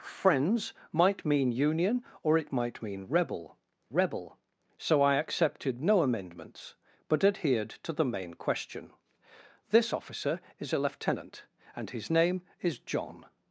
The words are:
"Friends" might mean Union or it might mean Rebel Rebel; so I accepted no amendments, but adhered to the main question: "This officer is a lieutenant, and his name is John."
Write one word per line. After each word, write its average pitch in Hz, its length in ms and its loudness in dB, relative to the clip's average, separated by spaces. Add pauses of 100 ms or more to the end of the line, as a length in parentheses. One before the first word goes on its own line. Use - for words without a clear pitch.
"Friends" - 680 2 (180)
might 185 340 2
mean 143 260 2
Union 160 520 0 (200)
or 160 120 4
it 156 160 -2
might 120 320 -2
mean 98 280 -6
Rebel 113 480 -4 (360)
Rebel; 131 460 -4 (380)
so 147 240 2
I 139 140 6
accepted 139 680 -2
no 185 220 4
amendments, 92 720 -4 (340)
but 156 160 2
adhered 131 460 2 (100)
to - 120 -8
the 147 120 0
main 95 300 -4
question: - 580 -6 (760)
"This 226 200 4
officer - 480 -4 (200)
is 147 160 -4
a 143 40 0
lieutenant, 139 680 -2 (300)
and 113 140 -6
his 113 220 -8
name 175 320 2 (180)
is 165 160 -2
John." 87 480 -6 (260)